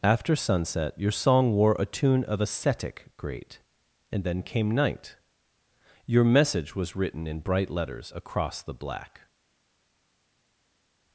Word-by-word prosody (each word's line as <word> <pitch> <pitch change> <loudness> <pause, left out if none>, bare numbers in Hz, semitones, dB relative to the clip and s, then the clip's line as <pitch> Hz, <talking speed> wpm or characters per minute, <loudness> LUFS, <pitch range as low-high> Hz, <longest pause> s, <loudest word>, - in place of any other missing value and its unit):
After 115 +10 +4
sunset, 85 - -1
your 100 +1 +1
song 130 +1 +4
wore 105 +1 +5
a 100 - 0
tune 130 +3 +2
of 105 -3 -3
ascetic 105 -1 -2
great, - - -10 0.5
and 100 - -3
then 90 0 -2
came 110 +2 -1
night. 140 +3 -1 0.9
Your 120 0 +5
message 120 - +4
was 90 -2 -4
written 90 -4 -4
in 80 0 -6
bright 95 +4 -1
letters - - -6
across - - -5
the - - -10
black. - - -10
105 Hz, 130 wpm, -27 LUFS, 90-120 Hz, 0.9 s, wore